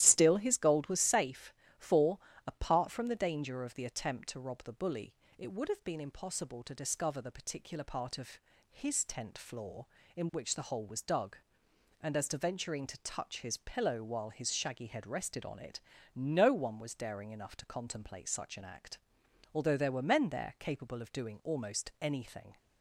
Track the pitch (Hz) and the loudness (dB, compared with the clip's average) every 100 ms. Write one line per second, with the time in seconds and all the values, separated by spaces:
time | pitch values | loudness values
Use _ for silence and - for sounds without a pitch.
0 | - - 160 196 240 247 156 151 143 180 | 10 10 8 8 2 4 6 6 2 2
1 | - 226 135 131 - _ - - - 165 | 4 4 2 -6 -16 _ -20 -20 4 6
2 | 151 196 - - - - - 165 170 - | 6 2 -10 -12 -12 -6 4 4 4 -2
3 | 240 226 180 151 135 127 123 - 123 - | -4 0 0 0 -4 -4 -6 -6 -6 -2
4 | 151 123 - 131 127 127 - 110 185 120 | -2 -4 -6 -8 -8 -8 -10 -4 -2 -2
5 | - _ _ - - 190 320 403 - 160 | -8 _ _ -12 -8 -4 -4 -4 -4 -6
6 | 143 - 185 - 147 120 123 139 139 - | -6 -8 -6 -4 -6 -8 -10 -8 -4 0
7 | 160 139 123 - - - - 160 139 131 | 0 -2 -8 -10 -10 -10 -8 -8 -6 -6
8 | 123 - 123 - _ - _ - 294 277 | -4 -6 -10 -14 _ -20 _ -6 -2 0
9 | - - 110 - - 120 101 120 - - | -2 -4 -8 -10 -10 -8 -8 -10 -14 -20
10 | - - 170 165 117 - 127 123 107 113 | -14 -4 -2 -2 -2 -4 -2 -4 -4 -8
11 | - 156 101 - _ _ _ _ _ _ | 0 0 0 -10 _ _ _ _ _ _
12 | 156 147 - 143 170 185 - 147 135 - | 0 0 2 0 0 0 -4 -4 -4 -8
13 | - - - - 123 - - - 208 117 | -6 -6 -6 -6 -4 -6 -4 0 2 0
14 | 110 117 107 - 120 - 143 127 120 113 | -2 -2 -4 -4 -2 -2 -2 -6 -8 -8
15 | 98 151 - 131 101 104 76 - - - | -6 -4 -4 -6 -8 -10 -12 -14 -16 -20
16 | - 123 135 165 226 247 123 110 113 - | -14 -4 2 8 8 8 0 -2 -10 -6
17 | 113 101 104 107 98 - - 123 120 110 | -6 -6 -8 -10 -10 -12 -10 -8 -6 -8
18 | 104 95 - - - - 95 82 - - | -8 -10 -4 -4 -6 -10 -12 -14 -16 -18
19 | _ _ _ _ - 156 156 139 139 131 | _ _ _ _ -6 0 2 4 2 0
20 | 143 294 220 127 113 - - 143 123 120 | 4 4 4 -2 -6 -6 -6 -6 -6 -8
21 | 113 - 113 104 151 151 107 101 - _ | -6 -6 -6 -8 -4 -4 -2 -6 -8 _
22 | 151 143 113 98 101 - _ _ | -2 -2 -4 -14 -14 -20 _ _